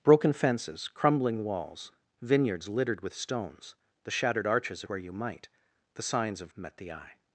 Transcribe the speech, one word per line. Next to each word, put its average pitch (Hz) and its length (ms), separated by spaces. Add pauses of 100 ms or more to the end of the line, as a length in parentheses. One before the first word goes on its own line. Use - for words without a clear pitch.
Broken 151 300
fences, 120 540
crumbling 127 560
walls, 85 480 (320)
vineyards 120 440
littered 113 340
with 92 120
stones, 98 640 (280)
the - 60
shattered 110 380
arches 107 420
where 98 100
you 90 140
might, 101 380 (440)
the - 80
signs 110 380
of 85 160
met 85 220
the 87 160
eye. 78 220 (200)